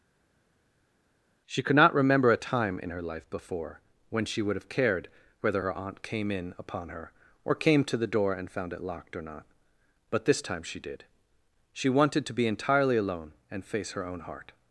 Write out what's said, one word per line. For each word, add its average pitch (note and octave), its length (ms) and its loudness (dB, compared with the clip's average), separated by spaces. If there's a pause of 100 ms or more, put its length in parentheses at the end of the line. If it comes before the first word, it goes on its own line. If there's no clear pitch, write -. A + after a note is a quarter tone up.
(1500)
She - 160 -2
could C#3 140 4
not D#3+ 180 8
remember C3+ 360 6
a G#2+ 60 6
time G#2+ 420 -2
in F2 120 -8
her F2 120 -8
life E2 260 -8
before, E2 520 -8 (280)
when A2+ 160 0
she - 160 -4
would G2+ 160 0
have - 120 -10
cared G2+ 400 0 (320)
whether G2 220 0
her F#2 100 -2
aunt F#2+ 320 -8
came G#2 260 -4
in F2+ 280 -4
upon F2 320 -10
her, E2+ 220 -12 (320)
or D3 120 2
came D3 280 4
to C3+ 140 -2
the A2+ 100 0
door G2 260 2
and F#2 160 -6
found F2+ 240 -6
it E2 80 -10
locked, F2 340 -10
or F2 60 -8
not, D#2 240 -14 (640)
but - 160 -2
this C#3 160 4
time E2+ 200 -6
she - 180 -10
did. - 240 -10 (680)
She - 160 0
wanted C#3+ 360 4
to A#2 80 -10
be A#2 120 2
entirely C3 500 2
alone F2+ 360 -2 (180)
and G2+ 160 -8
face G2+ 260 -6
her G2 120 -6
own F2+ 180 -8
heart. D2+ 300 -14 (200)